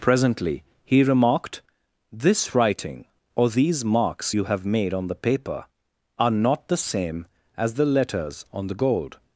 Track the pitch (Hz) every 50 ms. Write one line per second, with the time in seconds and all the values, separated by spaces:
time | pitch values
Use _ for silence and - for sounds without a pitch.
0 | - 123 127 127 131 127 113 - 92 85 71 67 _ _ _ _ _ - 131 135
1 | 135 135 135 127 123 120 131 165 - - - - _ _ _ _ _ _ _ _
2 | _ _ 113 110 123 175 214 - - - - 123 117 110 98 - - 80 67 62
3 | - _ _ _ _ _ _ - 120 120 107 123 139 170 170 139 120 110 110 117
4 | 113 85 76 - - - - 104 98 92 104 95 92 101 107 113 101 92 92 95
5 | 92 90 90 - - 120 131 131 131 - 76 67 - _ _ _ _ _ _ _
6 | _ _ _ - 117 120 110 107 107 120 147 - _ - 180 170 - - - 101
7 | 90 82 80 82 85 _ _ _ _ _ _ - 113 113 113 131 151 147 139 135
8 | 127 - - 92 78 73 73 - - _ - 98 98 92 95 101 131 135 120 90
9 | 73 65 - - _ _ _